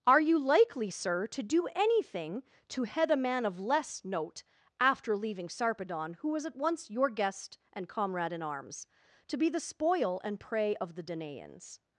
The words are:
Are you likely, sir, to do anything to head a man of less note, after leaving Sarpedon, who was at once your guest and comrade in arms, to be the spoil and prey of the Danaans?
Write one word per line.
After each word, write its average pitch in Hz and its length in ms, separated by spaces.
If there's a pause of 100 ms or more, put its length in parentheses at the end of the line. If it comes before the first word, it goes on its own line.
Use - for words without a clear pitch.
Are 269 120
you 320 200
likely, 277 500
sir, 180 380
to - 160
do 320 340
anything 277 640 (280)
to 254 140
head 320 260
a 294 80
man 254 260
of 185 160
less 262 420
note, 180 420 (360)
after 247 340
leaving 214 340
Sarpedon, 180 720
who 302 100
was 302 160
at 311 100
once 311 340
your 254 200
guest 202 480 (160)
and 190 120
comrade 180 460
in 165 100
arms, 139 440 (420)
to - 80
be 302 140
the 294 100
spoil 311 640
and 208 160
prey 214 360
of 170 180
the 170 100
Danaans? 143 760 (180)